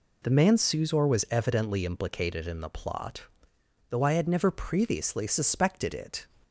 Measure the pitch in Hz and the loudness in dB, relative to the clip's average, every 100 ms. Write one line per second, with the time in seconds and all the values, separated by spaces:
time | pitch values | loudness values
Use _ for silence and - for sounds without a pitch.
0 | _ _ 120 135 175 226 - 156 156 156 | _ _ 2 6 6 6 2 0 0 2
1 | 147 113 - 117 120 117 110 101 87 87 | 2 2 2 0 0 0 0 -2 -2 -4
2 | 87 - 87 82 82 82 78 - - - | -6 -2 -4 -4 -8 -8 -8 -8 -8 -6
3 | - - - _ _ _ _ _ _ 123 | -8 -12 -20 _ _ _ _ _ _ -2
4 | 143 165 165 175 196 - - 180 226 78 | 0 0 0 2 0 0 -4 0 0 -2
5 | - 110 104 - - - 185 - 85 67 | -4 -2 0 0 -2 0 -2 0 -6 -6
6 | - - - _ _ | -10 -14 -14 _ _